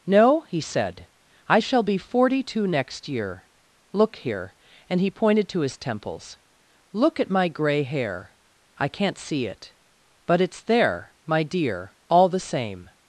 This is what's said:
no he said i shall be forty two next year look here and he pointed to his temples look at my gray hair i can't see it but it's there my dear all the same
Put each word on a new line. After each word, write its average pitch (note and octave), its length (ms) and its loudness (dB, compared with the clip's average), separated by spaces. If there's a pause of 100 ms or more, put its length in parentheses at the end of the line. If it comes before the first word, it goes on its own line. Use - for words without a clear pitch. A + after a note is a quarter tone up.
no A#3 340 6
he E3+ 200 -6
said - 440 -4 (420)
i G3 120 4
shall A#3 240 2
be F#3+ 160 0
forty B3+ 420 0
two A3 260 -2
next D3+ 440 -2
year G2+ 380 -6 (440)
look G#3+ 240 2
here F#2+ 380 -6 (340)
and F3+ 100 0
he F#3+ 120 2
pointed G#3+ 400 0
to F3+ 100 -2
his C#3 160 -2
temples G#2 640 -10 (560)
look C#4+ 260 0
at A#3+ 100 -2
my F#3 200 2
gray D3 320 0
hair A#2+ 500 -6 (460)
i C#3+ 100 -2
can't G3 300 -4
see C3+ 280 -4
it - 280 -12 (520)
but F3 140 2
it's F3+ 220 -2
there D#3 540 0 (100)
my D#3+ 180 0
dear A#2+ 520 -4 (120)
all F3+ 220 6
the F#3 100 -2
same G2+ 480 -6 (220)